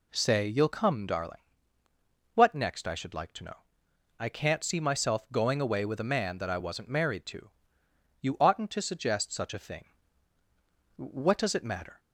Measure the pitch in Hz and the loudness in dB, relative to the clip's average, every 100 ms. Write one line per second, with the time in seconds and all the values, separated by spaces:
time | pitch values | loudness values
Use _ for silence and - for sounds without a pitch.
0 | _ - - 107 104 117 151 - 214 123 | _ -2 2 2 2 2 2 4 0 0
1 | 98 87 85 - _ _ _ _ _ _ | -2 -4 -4 -12 _ _ _ _ _ _
2 | _ _ _ - 233 147 107 - - 85 | _ _ _ 6 6 6 -4 -4 -6 -6
3 | 90 80 82 - 85 - _ _ _ _ | -6 -8 -10 -12 -14 -16 _ _ _ _
4 | _ _ 117 - 151 156 - 170 151 139 | _ _ -8 -2 0 0 -2 -2 0 0
5 | 131 110 _ - 117 143 131 101 104 110 | 0 0 _ 2 2 2 0 0 0 -4
6 | 113 139 95 92 92 90 87 - 110 139 | -2 -2 -2 -4 -2 -2 -4 -8 -4 -2
7 | 160 95 - - - _ _ _ _ _ | -2 -4 -8 -14 -16 _ _ _ _ _
8 | _ _ 135 - 160 202 220 208 - 175 | _ _ -4 6 6 6 -4 -4 -6 -2
9 | 120 104 - - 104 101 - 80 - _ | -2 0 -2 -6 -6 -8 -10 -14 -14 _
10 | _ _ _ _ _ _ _ _ _ - | _ _ _ _ _ _ _ _ _ -16
11 | 131 131 151 208 208 190 117 92 - - | -12 0 2 2 0 -2 -2 -6 -8 -18
12 | _ | _